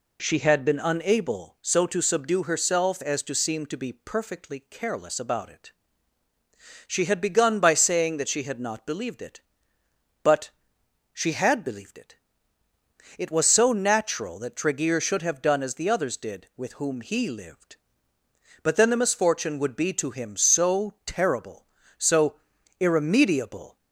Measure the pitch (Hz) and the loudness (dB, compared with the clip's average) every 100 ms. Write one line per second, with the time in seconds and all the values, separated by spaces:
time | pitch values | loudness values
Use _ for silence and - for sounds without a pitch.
0 | _ _ - 151 151 147 135 143 165 165 | _ _ -2 2 4 4 4 0 0 -2
1 | 165 226 165 101 82 _ - 170 180 180 | 2 2 2 -6 -8 _ 0 2 2 0
2 | - 165 135 185 165 160 - 180 185 185 | 0 -2 0 -2 0 -2 0 0 0 -2
3 | 139 143 - 139 - 160 147 139 131 - | -4 -4 -4 -4 -2 -4 -6 -8 -8 -10
4 | - 220 220 175 - 139 _ - 233 131 | -6 -6 -6 -12 -10 -14 _ -8 -6 -6
5 | 87 - 120 117 87 80 - _ _ _ | -8 -8 -4 -4 -4 -20 -20 _ _ _
6 | _ _ _ _ _ _ - - - - | _ _ _ _ _ _ -20 -20 -8 -4
7 | 170 202 196 180 226 214 175 151 - 170 | 0 0 2 4 2 6 4 6 2 2
8 | 165 156 131 151 139 120 123 110 - 170 | 0 -2 -4 -4 -6 -6 -6 -8 -8 -6
9 | 247 156 87 - _ _ _ _ _ _ | -8 -10 -16 -16 _ _ _ _ _ _
10 | _ _ 151 151 - _ _ _ _ _ | _ _ 4 4 2 _ _ _ _ _
11 | _ - 170 139 196 269 135 101 98 - | _ -4 -4 2 2 2 -2 -10 -14 -20
12 | - - _ _ _ _ _ _ _ _ | -20 -20 _ _ _ _ _ _ _ _
13 | - - 175 160 151 - 247 214 196 214 | -20 -10 -2 2 4 6 4 4 2 2
14 | - - 98 90 120 - 156 135 160 165 | 0 -8 -8 -8 -12 -2 -2 0 0 0
15 | - 196 170 143 151 143 131 - 175 226 | 0 -2 -4 -2 0 2 -2 -4 -2 -2
16 | 139 - 113 98 - - 127 - 143 127 | -2 -6 -8 -10 -16 -12 -12 -6 -6 -6
17 | 110 233 220 110 85 - _ - _ _ | -6 -4 -2 -6 -12 -20 _ -20 _ _
18 | _ _ _ _ _ - 156 160 226 240 | _ _ _ _ _ -4 0 4 4 4
19 | 240 - 175 165 160 147 139 120 170 175 | 0 2 2 2 -2 -2 -4 -2 -4 -2
20 | 143 120 110 101 - 160 175 190 208 _ | -6 -8 -10 -2 2 4 2 0 -4 _
21 | - - 185 123 95 87 _ _ _ _ | -12 -2 0 0 -6 -20 _ _ _ _
22 | - 160 151 - _ _ _ _ 180 165 | 2 4 2 -2 _ _ _ _ 0 2
23 | 151 226 262 139 110 92 80 _ _ | 2 4 4 2 -2 -12 -16 _ _